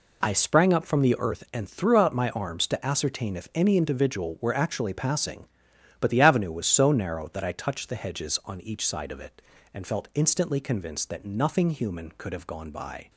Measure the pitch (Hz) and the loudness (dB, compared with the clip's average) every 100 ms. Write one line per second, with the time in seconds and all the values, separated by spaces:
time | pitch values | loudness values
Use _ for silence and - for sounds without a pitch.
0 | _ _ 113 98 - 151 190 170 - 147 | _ _ 0 0 4 6 6 4 2 2
1 | 131 113 117 - - 120 98 - 196 233 | 4 2 0 -4 -8 -8 -8 -2 4 4
2 | 175 123 123 110 92 82 - - 127 143 | 4 2 -2 -2 -6 -4 -2 -2 -2 -2
3 | 139 - 110 90 - 160 196 190 156 127 | -2 -2 -4 -4 -6 2 4 4 2 2
4 | 135 98 82 82 117 123 160 - 110 92 | 0 0 -6 -4 -2 0 -2 -2 -4 -2
5 | 131 147 - - - _ _ _ _ _ | -2 -2 -4 -8 -18 _ _ _ _ _
6 | 120 120 151 127 92 82 - - 139 139 | 0 6 6 6 0 -2 0 4 6 4
7 | 92 80 78 98 92 - - - - 120 | 2 -4 -6 -4 -4 -4 -6 -6 -8 -8
8 | 98 85 76 - - 95 - 107 - 82 | -8 -8 -6 -6 -8 -10 -8 -6 -4 -6
9 | 73 69 67 - _ - _ 101 92 104 | -8 -10 -14 -18 _ -20 _ -12 -4 -6
10 | - - 151 - 160 139 135 110 82 73 | -4 0 0 2 0 -2 -2 -4 -4 -8
11 | - 82 101 101 151 - 175 147 110 87 | -8 -8 -6 -2 0 2 0 0 -4 -4
12 | 80 - 104 80 - 80 78 73 67 65 | -10 -10 -8 -8 -8 -10 -10 -10 -10 -12
13 | - | -16